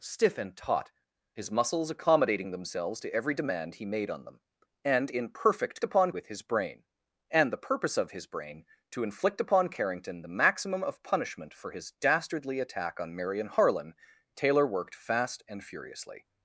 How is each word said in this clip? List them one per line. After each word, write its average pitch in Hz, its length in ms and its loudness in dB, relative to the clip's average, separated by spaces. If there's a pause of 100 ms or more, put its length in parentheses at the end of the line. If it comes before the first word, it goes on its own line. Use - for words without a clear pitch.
Stiff - 360 2
and 95 180 -6
taut, - 320 0 (460)
his 104 160 -8
muscles 156 400 0
accommodating 113 580 4
themselves 90 500 -4
to 82 140 -6
every 120 220 0
demand 90 400 -2
he - 100 -10
made 104 240 -2
on 71 160 -8
them, 62 140 -18 (440)
and 135 280 2
in 120 200 -2
perfect - 560 -2
upon 185 280 4
with - 140 -8
his 104 140 -10
brain, 95 440 -2 (440)
and 151 240 4
the - 120 -6
purpose 254 320 0
of 95 160 0
his 92 140 -10
brain 76 380 -10 (260)
to 120 120 -4
inflict - 380 0
upon 185 260 4
Carrington 90 560 -4
the 82 60 -12
maximum 185 560 0
of - 180 -4
punishment - 500 -2
for 87 200 -12
his - 260 -10
dastardly 139 600 0
attack 87 400 -4
on 82 120 -6
Marion 98 360 -2
Harlan, 92 460 4 (420)
Taylor 143 280 4
worked 95 300 -2
fast - 540 -2
and 101 160 -10
furiously. - 640 -14 (180)